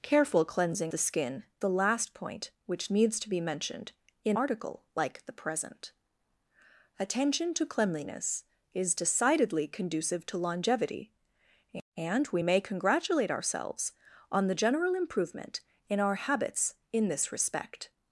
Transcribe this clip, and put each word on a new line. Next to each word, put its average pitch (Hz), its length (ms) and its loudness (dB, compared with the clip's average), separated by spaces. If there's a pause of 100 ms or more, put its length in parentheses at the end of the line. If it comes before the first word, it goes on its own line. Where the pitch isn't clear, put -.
Careful 277 440 4
cleansing 170 480 0
the 160 80 -4
skin 139 460 -2 (160)
the 202 100 2
last 196 440 2
point - 380 -10 (140)
which 175 240 -4
needs 220 300 4
to 214 100 -10
be 180 100 0
mentioned - 540 -6 (300)
in 208 140 2
article - 520 -2 (100)
like 147 300 -2
the - 80 -12
present. - 580 -8 (1040)
Attention 285 560 0
to 320 120 0
cleanliness - 800 -2 (280)
is 180 220 0
decidedly 202 720 2
conducive 170 600 -2
to 180 100 -6
longevity, 175 760 0 (840)
and 185 320 0
we 170 140 0
may 175 200 4
congratulate 214 680 0
ourselves - 640 -4 (380)
on 196 160 4
the 185 80 2
general 311 380 2
improvement - 680 -4 (280)
in 202 100 0
our 202 160 2
habits - 600 -2 (160)
in 220 160 2
this 151 240 -2
respect. - 580 -4 (220)